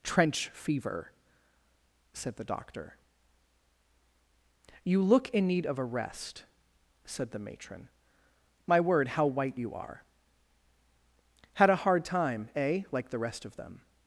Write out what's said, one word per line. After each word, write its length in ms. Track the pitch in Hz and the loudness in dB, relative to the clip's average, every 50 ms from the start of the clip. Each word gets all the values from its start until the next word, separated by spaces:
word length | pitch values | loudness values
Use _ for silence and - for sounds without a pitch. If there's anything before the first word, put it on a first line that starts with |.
| - | -8
"Trench 460 | - - 190 170 156 - - - - | 0 2 4 4 4 2 -4 -6 -8
fever," 640 | - - - - 151 135 - - - 85 - - _ _ _ _ _ _ _ _ _ _ _ _ _ _ _ _ _ _ _ _ _ | -10 -12 -6 -6 -6 -4 -4 -6 -8 -8 -10 -12 _ _ _ _ _ _ _ _ _ _ _ _ _ _ _ _ _ _ _ _ _
said 220 | - - 127 113 | -10 -10 -10 -8
the 80 | - 110 | -8 -8
doctor. 540 | 107 104 - - - - 101 78 - - _ _ _ _ _ _ _ _ _ _ _ _ _ _ _ _ _ _ _ _ _ _ _ _ _ _ _ _ _ _ _ _ _ _ - - - _ | -8 -8 -8 -8 -12 -14 -14 -14 -14 -18 _ _ _ _ _ _ _ _ _ _ _ _ _ _ _ _ _ _ _ _ _ _ _ _ _ _ _ _ _ _ _ _ _ _ -20 -20 -8 _
"You 180 | 180 185 190 | 2 2 4
look 280 | 190 190 226 269 262 - | 6 6 6 6 6 2
in 180 | - 208 190 | 0 2 2
need 180 | 180 180 180 160 | 2 2 0 0
of 120 | 143 139 | -2 -2
a 60 | 131 127 | -2 -4
rest," 640 | 120 120 123 107 - - - - - - - - _ _ _ _ _ _ _ _ _ _ _ _ | -4 -4 -4 -4 -6 -8 -12 -12 -12 -14 -16 -20 _ _ _ _ _ _ _ _ _ _ _ _
said 260 | - - - 131 113 | -14 -8 -8 -8 -8
the 80 | - 104 | -8 -10
matron. 500 | 101 - - - - - 98 87 - - _ _ _ _ _ _ _ _ _ _ _ _ _ _ _ | -10 -10 -12 -14 -16 -16 -16 -16 -16 -20 _ _ _ _ _ _ _ _ _ _ _ _ _ _ _
"My 140 | - 175 170 | 4 4 4
word, 300 | 170 175 180 151 135 123 | 6 6 4 4 4 2
how 160 | - 160 151 | 2 2 2
white 340 | 143 127 139 135 135 127 | 2 2 0 -2 -2 -4
you 160 | 127 120 107 - | -6 -6 -6 -6
are! 300 | - - - - - _ _ _ _ _ _ _ _ _ _ _ _ _ _ _ _ _ _ _ _ _ _ _ _ _ _ _ _ - _ _ | -8 -10 -12 -14 -16 _ _ _ _ _ _ _ _ _ _ _ _ _ _ _ _ _ _ _ _ _ _ _ _ _ _ _ _ -20 _ _
Had 160 | - 202 190 | 6 6 6
a 60 | 190 | 6
hard 300 | 175 - 196 185 175 160 | 4 4 2 2 2 2
time, 460 | - 180 180 165 135 120 110 107 - - | 0 -2 0 0 0 -2 -4 -8 -6 -4
eh, 280 | 151 139 139 170 196 190 - | -2 0 0 0 -2 -4 -4
like 180 | - 127 123 - | -4 -4 -4 -4
the 80 | - 117 | -6 -4
rest 260 | 113 117 - - - | -4 -4 -6 -10 -14
of 120 | 104 - | -14 -14
them?" 260 | - - 87 92 - _ _ _ _ _ | -14 -14 -14 -16 -18 _ _ _ _ _